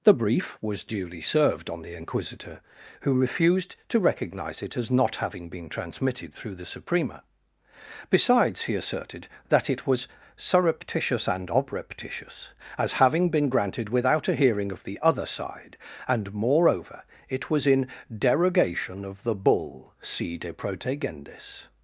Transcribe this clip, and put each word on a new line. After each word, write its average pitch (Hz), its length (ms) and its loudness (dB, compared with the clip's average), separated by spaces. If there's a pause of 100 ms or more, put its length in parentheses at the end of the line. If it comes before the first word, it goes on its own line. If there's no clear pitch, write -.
The 208 120 10
brief 117 480 0
was 104 200 -4
duly 90 380 -6
served 110 480 2
on 85 140 -8
the 85 120 -10
inquisitor, 85 640 -6 (400)
who 131 180 2
refused 170 560 2 (140)
to 233 100 2
recognize 95 640 0
it 98 120 -8
as 117 140 -2
not 123 280 2
having 92 300 -4
been 85 220 -10
transmitted 90 640 -6
through 101 220 -8
the 87 100 -10
Suprema; 143 560 -4 (880)
besides 185 540 4
he - 100 -2
asserted 90 540 -4 (220)
that 139 200 4
it 127 160 -2
was 131 220 0 (280)
surreptitious - 920 0
and 92 240 -2
obreptitious - 1000 -4 (260)
as 113 140 2
having 160 360 6
been 147 220 2
granted 107 400 0
without 127 360 2
a 165 100 0
hearing 104 360 2
of - 120 -12
the 101 180 -8
other 127 240 2
side - 500 -10 (320)
and 107 240 0
moreover 120 720 2 (240)
it 131 220 -6
was 147 160 2
in 135 200 4 (240)
derogation 120 920 0
of 98 200 -10
the 113 120 0
bull 85 640 0
Si 85 380 -4
de 85 160 -8
protegendis. 101 1120 -8 (180)